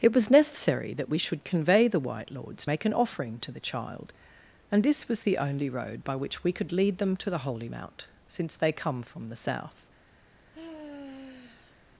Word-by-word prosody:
It 230 - +7
was 250 -3 +4
necessary 300 +1 +5
that - - -5
we 155 - +1
should 170 -4 -2
convey 185 +6 +5
the 200 -7 +2
white 130 - -7
lords 135 -2 -7
make 150 +7 -2
an 215 - +3
offering 140 - -1
to - - -4
the - - -13
Child, - - -7 0.6
and 205 +1 +5
this 295 -1 +2
was 230 -1 -1
the 195 -3 +2
only 140 0 -2
road 120 -3 -7
by 135 - -3
which 135 +5 -5
we 175 - +3
could 175 - -5
lead 195 +1 +2
them 190 -2 +1
to 200 - -4
the 175 - -1
Holy 125 -4 -6
Mount, - - -12 0.2
since 165 -3 -5
they 160 -1 +2
come 145 -6 -4
from 115 -1 -13
the 115 - -11
south. - - -6
170 Hz, 190 wpm, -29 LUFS, 135-210 Hz, 0.6 s, It